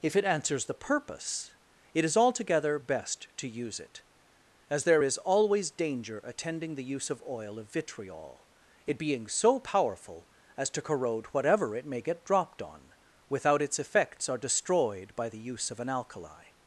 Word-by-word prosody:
If 155 +3 -1
it 200 0 +5
answers 150 -6 +1
the - - -4
purpose, 290 0 -3 0.4
it 165 - +3
is 160 +5 +3
altogether 185 -12 +4
best 145 - -3
to 130 - -6
use 115 -2 -7
it, - - -17 0.7
as 145 0 0
there 160 -3 +7
is 135 -2 +3
always 205 -3 +3
danger 120 -10 -4
attending 165 +5 -6
the 135 - -7
use 135 0 -4
of - - -6
oil 105 -2 -8
of 110 -1 -13
vitriol, 95 - -9 0.4
it 150 - -2
being 140 -7 -2
so 235 - +5
powerful 200 -5 -1 0.3
as 135 0 -1
to 150 - -4
corrode 125 -7 -1
whatever 140 - +3
it 125 - -6
may 130 -5 -5
get 170 +3 -4
dropped 190 -3 +1
on, - - -15 0.3
without 145 +1 +3
its 145 - 0
effects - - +1
are - - -1
destroyed 100 - +1
by 115 -1 -3
the 110 -1 -14
use 120 +1 -4
of - - -11
an 120 +2 -5
alkali. 130 -2 -7
145 Hz, 175 wpm, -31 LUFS, 120-170 Hz, 0.7 s, there